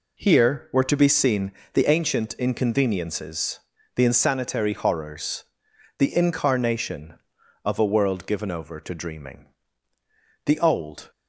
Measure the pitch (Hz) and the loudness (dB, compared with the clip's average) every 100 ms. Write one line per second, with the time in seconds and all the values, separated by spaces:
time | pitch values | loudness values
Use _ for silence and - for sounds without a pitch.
0 | _ _ 202 147 120 143 - 131 131 139 | _ _ 4 6 6 2 -2 0 2 4
1 | 143 - 135 104 98 - - - - 160 | 4 4 2 2 -2 -8 -2 0 2 2
2 | 170 123 110 - 127 120 123 117 131 98 | 0 -2 -4 -4 -4 0 0 2 0 -2
3 | 85 - 78 80 - - _ _ _ - | -4 -8 -10 -8 -8 -10 _ _ _ 2
4 | 123 123 147 131 123 123 107 104 107 85 | 2 4 0 -2 -4 -2 -2 0 0 0
5 | 76 78 - - _ _ _ _ _ _ | -6 -10 -10 -10 _ _ _ _ _ _
6 | 139 - 175 - 143 127 120 117 - 78 | 0 2 0 0 -2 0 0 -2 -6 -10
7 | 82 - _ _ _ _ 104 104 104 107 | -12 -20 _ _ _ _ -4 0 2 4
8 | 101 95 - 101 101 85 80 78 - 85 | 2 0 -4 -4 -2 -6 -8 -12 -8 -8
9 | 87 78 69 71 - _ _ _ _ _ | -8 -8 -14 -16 -20 _ _ _ _ _
10 | _ _ _ _ - 156 165 110 76 78 | _ _ _ _ -2 2 2 0 -4 -14
11 | - _ | -20 _